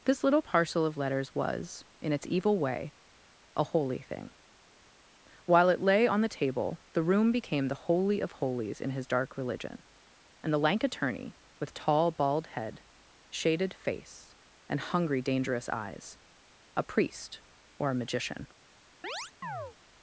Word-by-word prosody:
This 265 -1 +2
little 290 +3 +6
parcel 170 - +2
of 155 -2 -1
letters 135 -1 -2
was, - - -4 0.2
in 155 - -2
its 145 -1 -1
evil 205 +4 +2
way, 130 -7 -2 0.6
a 150 - +2
holy 140 -6 0
thing. - - -11 1.1
While 175 +1 +8
it 180 - +4
lay 195 +5 +6
on 205 -1 +3
the 225 - +2
table, 145 - -2
the 165 - +2
room 205 +7 +5
became 155 - 0
the 135 +1 -5
holy 190 +4 +3
of - - -4
holies 125 -6 -3
in 135 - -3
his 130 -1 -5
dark 125 +1 -1
religion; 125 -3 -6 0.6
and 155 - -2
the 150 - +3
lank 170 - +3
attorney, 275 -2 -2 0.2
with - - -7
tall 155 +2 +3
bald 150 0 0
head, 110 -1 -8 0.5
shaded 180 +3 0
face, - - -7 0.3
and - - -2
hungry 165 -7 0
dangerous 130 -2 -1
eyes, - - -7 0.6
a - - +2
priest - - -2 0.4
or 140 - 0
a - - -1
magician. 125 0 -3
155 Hz, 145 wpm, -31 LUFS, 135-185 Hz, 1.1 s, While